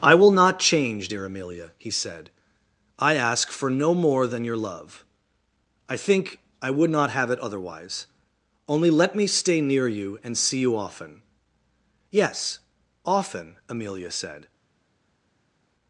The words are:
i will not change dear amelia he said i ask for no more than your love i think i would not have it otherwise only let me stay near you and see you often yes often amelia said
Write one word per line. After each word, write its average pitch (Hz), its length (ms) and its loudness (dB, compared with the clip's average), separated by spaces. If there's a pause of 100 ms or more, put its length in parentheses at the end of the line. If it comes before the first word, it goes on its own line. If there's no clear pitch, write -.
i 151 120 10
will 202 160 8
not 185 260 6
change 113 520 0
dear 98 180 -8
amelia 90 520 -12
he 113 140 -12
said 85 400 -8 (680)
i 147 180 2
ask 120 340 0
for - 180 -4
no 143 240 0
more 139 360 2
than 117 160 -6
your 117 120 -4
love 87 480 -10 (840)
i 131 80 -4
think 190 420 0 (220)
i 131 100 -4
would 156 180 4
not 147 220 2
have 123 200 -2
it 123 100 -2
otherwise 92 640 -10 (640)
only 160 220 4
let 175 260 4
me 208 100 0
stay 175 340 0
near 135 280 0
you 104 340 -6
and 120 160 -8
see - 220 -2
you 123 180 0
often 82 460 -12 (880)
yes - 480 -2 (460)
often 95 500 -4 (120)
amelia 98 440 -10
said 76 340 -12 (1400)